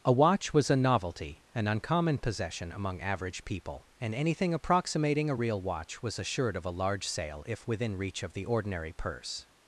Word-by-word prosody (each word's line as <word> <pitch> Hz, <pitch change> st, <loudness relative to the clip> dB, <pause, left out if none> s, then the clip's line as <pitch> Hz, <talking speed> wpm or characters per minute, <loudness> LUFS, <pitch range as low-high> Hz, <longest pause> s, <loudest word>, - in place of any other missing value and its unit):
A 130 Hz, -, +7 dB
watch 155 Hz, +10 st, +6 dB
was 150 Hz, -1 st, +5 dB
a -, -, +8 dB
novelty, 95 Hz, -, +2 dB
an 110 Hz, -4 st, 0 dB
uncommon 155 Hz, +8 st, +2 dB
possession 90 Hz, -7 st, -4 dB
among 95 Hz, -1 st, -5 dB
average 95 Hz, 0 st, -4 dB
people, -, -, -8 dB
and 110 Hz, -3 st, -3 dB
anything 165 Hz, +5 st, +2 dB
approximating 155 Hz, -3 st, +3 dB
a 140 Hz, -, +1 dB
real 115 Hz, -5 st, 0 dB
watch 95 Hz, 0 st, -5 dB
was -, -, -4 dB
assured -, -, 0 dB
of -, -, -5 dB
a 90 Hz, -, -2 dB
large 95 Hz, +2 st, -1 dB
sale 75 Hz, 0 st, -3 dB
if 115 Hz, +2 st, -6 dB
within 115 Hz, -3 st, -1 dB
reach 95 Hz, -1 st, -4 dB
of 95 Hz, -, -6 dB
the 95 Hz, +3 st, -7 dB
ordinary 100 Hz, -9 st, -2 dB
purse. -, -, -6 dB
110 Hz, 185 wpm, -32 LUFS, 95-145 Hz, -, a